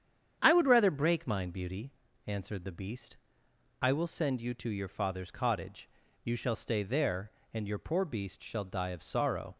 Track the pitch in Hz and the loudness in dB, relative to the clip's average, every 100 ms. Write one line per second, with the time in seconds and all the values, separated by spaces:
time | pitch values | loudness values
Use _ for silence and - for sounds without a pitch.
0 | _ _ _ _ 247 349 269 240 202 139 | _ _ _ _ 6 8 8 8 6 4
1 | 156 170 - 101 90 90 90 92 131 _ | 2 2 0 0 0 -2 -4 -4 -8 _
2 | _ _ - 101 - 101 92 82 98 127 | _ _ -6 -4 -4 -6 -6 -6 -6 -6
3 | - - _ _ _ _ _ _ 127 143 | -10 -18 _ _ _ _ _ _ 2 2
4 | 170 - 151 127 117 120 120 101 95 - | 0 0 0 0 -2 -4 -4 -2 -4 -2
5 | 98 92 92 - 123 98 90 104 - _ | -2 -2 -8 -2 0 0 -4 -12 -20 _
6 | _ _ - 120 127 113 - 110 98 135 | _ _ -4 -2 -2 -2 0 0 0 0
7 | 131 92 107 _ _ 113 101 104 - 175 | 0 0 -6 _ _ -6 -2 -4 -2 -2
8 | 180 113 98 - - 113 95 95 92 90 | 0 -2 -4 -8 -6 -6 -4 -2 -2 -4
9 | - 123 143 101 95 | -4 -2 0 -2 -6